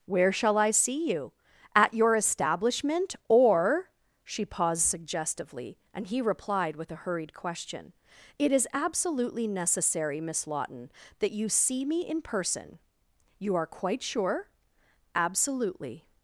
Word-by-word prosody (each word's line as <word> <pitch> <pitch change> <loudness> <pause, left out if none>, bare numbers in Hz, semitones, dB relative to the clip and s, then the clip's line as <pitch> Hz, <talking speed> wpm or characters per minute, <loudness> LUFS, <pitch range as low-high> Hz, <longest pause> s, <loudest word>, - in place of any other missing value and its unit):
Where 185 0 +3
shall 210 +2 +2
I 215 0 +4
see 250 +9 +3
you? - - -4 0.4
At 210 +2 +7
your 225 0 +4
establishment 250 - +1
or" 240 - +5 0.4
She 210 - -5
paused 165 -4 0
suggestively, 160 -6 -2 0.2
and 195 +3 -9
he 245 +6 -2
replied 195 -6 -2
with 160 +2 -11
a 160 - -13
hurried 170 -4 -6
question. 175 -1 -9 0.4
"It 290 -1 +2
is 270 -3 +4
absolutely 275 -7 -1
necessary, 170 -5 +1
Miss 160 -1 -3
Lawton, 140 -4 -7 0.3
that 210 - 0
you 215 0 -4
see 260 +6 +3
me 330 +5 -2
in 320 +1 -4
person? - - -4 0.6
You 195 -1 -2
are 165 -1 0
quite 195 - -5
sure?" 250 - -3 0.7
"Absolutely." 245 - -1
210 Hz, 135 wpm, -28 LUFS, 170-255 Hz, 0.7 s, At